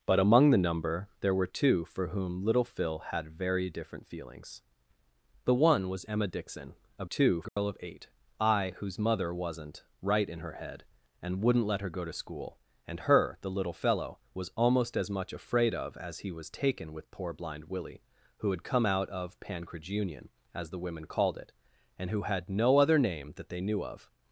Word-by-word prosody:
But 95 - +5
among 120 +9 +9
the - - +8
number 85 +1 0
there 95 -1 +3
were 95 -1 +2
two 95 -3 +3
for 90 +2 -4
whom 90 0 -4
little 115 +4 +4
Phil 80 -9 -3
had 80 -1 -5
very 95 0 0
different 80 - -10
feelings. - - -12 0.8
The 125 - +5
one 145 - +5
was 95 -1 -5
Emma 105 -1 0
Dixon, 90 - -9 0.2
a - - -5
two 85 - +3
girl 100 +4 -2
of 100 - -5
eight, - - -11 0.3
I 105 -4 +3
whose 95 -2 -7
mother 105 -6 +1
wasn't" 80 -4 -7 0.2
right 105 +1 +2
in 85 - -8
her 80 -1 -7
head," - - -10 0.4
and 90 +2 -3
wouldn't 120 -1 +5
let 100 -1 0
her 100 - -3
go 90 +1 -5
to 85 - -7
school; - - -8 0.3
and - - -8
her - - +5
the 95 - -5
little 95 -2 -2
fellow - - 0 0.2
was 95 -1 -6
almost 120 0 +3
as - - -1
much 95 -1 -4
afraid 120 -2 +1
of - - -5
as - - -8
he 100 - -6
was 80 -2 -9
taken 130 - -1
with 80 0 -12
poor 90 -3 -6
blind 75 -3 -8
Willie, 90 +1 -7 0.4
who 105 - 0
had 95 -3 -4
come 125 -3 +2
out 95 -2 +2
of" 90 0 -7
Pancridge 85 -3 -8
Union," 100 -5 -4 0.2
as 85 -1 -6
the 90 - -7
women 85 -3 -6
called - - +1
it, - - -15 0.5
and 90 0 -5
who 105 -2 -1
had 95 -2 -3
no 115 +7 +5
other 145 +2 +7
name 80 - 0
that - - -12
they 90 0 -5
knew 105 +1 0
of. - - -10
95 Hz, 200 wpm, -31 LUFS, 85-105 Hz, 0.8 s, among